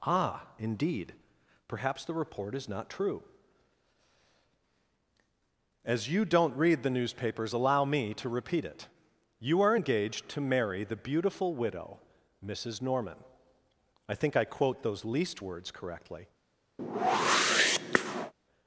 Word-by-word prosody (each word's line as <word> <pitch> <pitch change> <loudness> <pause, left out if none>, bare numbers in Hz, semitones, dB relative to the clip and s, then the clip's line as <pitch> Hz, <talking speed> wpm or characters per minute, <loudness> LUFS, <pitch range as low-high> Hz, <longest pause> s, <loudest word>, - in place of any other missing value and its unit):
"Ah, - - 0
indeed? 110 -1 -3 0.5
Perhaps 135 +1 -4
the 170 - -5
report 135 -10 -5
is 135 -1 -6
not 100 -3 -7
true? - - -3 2.6
As 115 +1 -1
you 205 +7 +2
don't 170 -5 +4
read 165 +2 +4
the 135 - +2
newspapers, 120 -2 -2
allow 135 +4 +4
me 140 -7 0
to 125 +4 -6
repeat 125 +7 -2
it. - - -12 0.5
You 160 - +3
are 210 +2 +6
engaged 115 - 0
to 145 - -5
marry 115 -7 0
the 110 +2 -6
'beautiful 170 - -1
widow, 100 -8 -5 0.4
Missus 105 +2 -7
Norman.' 130 -9 -3 0.9
I - - -1
think 150 -2 -1
I - - +4
quote 135 -3 -1
those 100 0 -3
least 155 - -2
words 90 -2 -9
correctly?" - - -12
130 Hz, 120 wpm, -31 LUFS, 110-150 Hz, 2.6 s, are